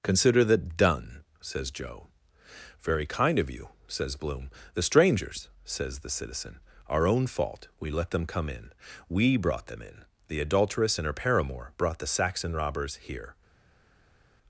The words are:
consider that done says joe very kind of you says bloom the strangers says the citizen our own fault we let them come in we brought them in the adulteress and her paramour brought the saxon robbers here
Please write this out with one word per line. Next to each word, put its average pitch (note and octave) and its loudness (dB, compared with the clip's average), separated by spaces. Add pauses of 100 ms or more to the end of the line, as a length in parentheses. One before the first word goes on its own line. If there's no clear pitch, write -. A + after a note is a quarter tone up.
consider A#2+ 6
that F2 2
done B1+ 2 (180)
says C2+ -6
joe A#1+ -12 (720)
very D#2 0
kind C#3 0
of C#2+ 0
you A#1 -12 (180)
says C#2 -4
bloom C2+ -6 (240)
the - -2
strangers D3 4 (140)
says C2+ -6
the - -12
citizen - -8 (280)
our D#2+ 2
own B2 2
fault - -4 (120)
we D#2+ -6
let E2 -2
them E2+ 0
come D#2 -4
in A#1 -12 (360)
we A#2+ 2
brought D2+ 0
them A1+ -12
in - -18 (220)
the D#2 -6
adulteress G2 2
and D#2 -4
her D2 -2
paramour C#2+ -2
brought E2 0
the - -8
saxon F2+ -2
robbers D2 -4
here - -12 (1120)